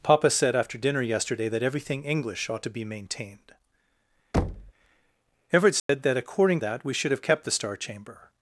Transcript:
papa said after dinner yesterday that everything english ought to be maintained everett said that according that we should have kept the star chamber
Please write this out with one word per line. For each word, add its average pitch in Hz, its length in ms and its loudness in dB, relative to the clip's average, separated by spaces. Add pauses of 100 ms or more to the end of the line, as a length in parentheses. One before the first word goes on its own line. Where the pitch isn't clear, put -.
papa 151 260 6
said 127 260 2
after 123 220 0
dinner 135 240 0
yesterday 110 480 -2
that 113 140 -2
everything 135 400 -4
english 143 460 -4
ought 110 140 -6
to 123 60 -6
be 113 140 -8
maintained 104 680 -12 (2000)
everett 180 220 6
said 139 280 0
that 135 140 2
according 180 440 2
that 117 260 -4
we 135 100 -4
should - 180 0
have 131 100 0
kept - 220 2
the 120 80 -4
star 101 240 -4
chamber 104 540 -14 (120)